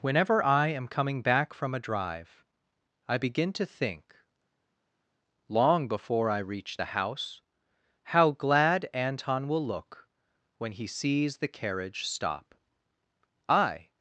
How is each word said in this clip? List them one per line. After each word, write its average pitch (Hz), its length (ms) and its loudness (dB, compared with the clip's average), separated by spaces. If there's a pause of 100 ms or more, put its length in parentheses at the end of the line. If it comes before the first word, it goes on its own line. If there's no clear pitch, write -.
Whenever 180 420 2
I 139 260 4
am 131 200 -4
coming 139 320 -2
back 131 320 2
from 131 220 -4
a 131 60 -4
drive, 90 640 -6 (640)
I 120 120 0
begin 135 340 -2
to 190 140 -4
think, - 480 -6 (1400)
long 131 400 4
before 113 400 0
I 104 80 0
reach 101 400 -8
the - 180 -6
house, 104 480 -4 (600)
how 165 280 4
glad 147 600 2
Anton 131 540 -2
will 151 180 -2
look - 420 -8 (520)
when 113 140 -6
he 107 120 -8
sees 143 520 -2
the 147 100 -4
carriage 95 580 -6
stop. - 480 -6 (960)
I 139 380 0 (140)